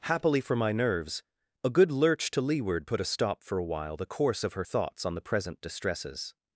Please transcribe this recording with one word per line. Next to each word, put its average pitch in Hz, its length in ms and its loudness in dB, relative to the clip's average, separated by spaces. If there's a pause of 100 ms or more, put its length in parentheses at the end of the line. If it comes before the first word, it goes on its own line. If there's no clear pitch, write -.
Happily 156 360 2
for 127 140 0
my 113 160 2
nerves, 104 500 0 (420)
a 131 60 2
good 165 220 6
lurch 147 400 2
to 135 100 0
leeward 113 460 0
put 107 160 -2
a 92 40 0
stop - 380 -2
for 98 140 -4
a 90 80 -2
while 78 320 -4
the 95 80 -4
course 127 400 0
of 95 80 -2
her 95 100 -4
thoughts - 460 -4
on 85 80 -2
the 82 80 -6
present 90 380 -2
distresses. - 720 -6 (200)